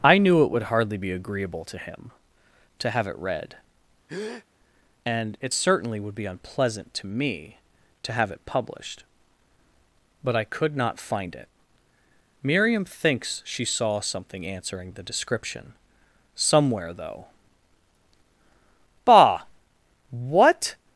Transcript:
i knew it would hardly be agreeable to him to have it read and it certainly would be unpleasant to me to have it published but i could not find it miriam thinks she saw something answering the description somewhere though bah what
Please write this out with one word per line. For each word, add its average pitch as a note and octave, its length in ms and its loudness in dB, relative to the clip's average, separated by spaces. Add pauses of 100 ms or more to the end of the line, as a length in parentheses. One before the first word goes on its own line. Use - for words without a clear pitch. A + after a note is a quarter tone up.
i E3+ 140 8
knew F3+ 260 6
it A#2 60 4
would A2+ 140 0
hardly A2 340 0
be F#2+ 140 -4
agreeable F#2 540 -6
to - 120 -12
him - 340 -14 (680)
to A#2+ 100 -2
have A2 160 0
it F#2+ 120 -8
read E2+ 380 -6 (1500)
and A2+ 340 -4
it B2+ 140 -6
certainly A2 480 0
would G#2 140 -10
be G#2+ 100 -8
unpleasant G#2 680 -4
to - 120 -10
me G#2+ 520 -6 (460)
to A2+ 80 -8
have A2+ 180 -2
it - 160 -12
published - 560 -8 (1200)
but B2 120 -2
i A2 100 0
could D3+ 300 -4
not B2 240 -2
find F#2+ 360 -6
it A#1+ 140 -20 (920)
miriam G3+ 420 2
thinks - 600 -2
she - 220 -6
saw G#2+ 340 -2
something F#2 460 -8
answering F#2 480 -10
the G2 80 -14
description - 720 -8 (600)
somewhere A2+ 580 4
though E2+ 340 -12 (1800)
bah D3+ 360 10 (680)
what D3+ 680 2 (180)